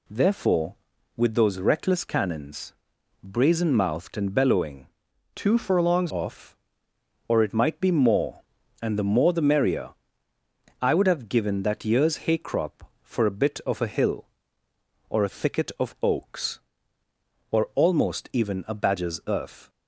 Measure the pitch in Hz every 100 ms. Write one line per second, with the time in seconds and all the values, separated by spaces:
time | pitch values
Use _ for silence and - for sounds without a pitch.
0 | _ 107 170 196 113 85 82 - _ _
1 | _ - 117 110 107 95 98 156 - 180
2 | - 143 95 78 73 73 - _ _ _
3 | _ _ 98 107 143 165 170 120 92 80
4 | - 110 101 107 135 101 78 67 69 _
5 | _ _ _ - 196 226 - 185 170 175
6 | 175 90 82 - - _ _ _ _ _
7 | _ _ - 113 110 110 135 - 190 170
8 | 123 101 73 - _ _ _ _ 113 104
9 | 101 110 156 170 147 151 110 78 64 _
10 | _ _ _ _ _ _ _ _ 127 165
11 | 190 160 110 120 104 98 101 104 107 120
12 | 156 - - 160 - 101 76 _ - _
13 | _ - 107 98 143 - - 117 110 -
14 | 117 73 _ _ _ _ _ _ _ _
15 | _ 110 101 - 143 - 151 - 127 -
16 | 107 78 - - - - _ _ _ _
17 | _ _ _ _ _ 110 110 - 170 170
18 | 101 - - 120 104 95 - 107 101 95
19 | 87 82 - 98 69 - - _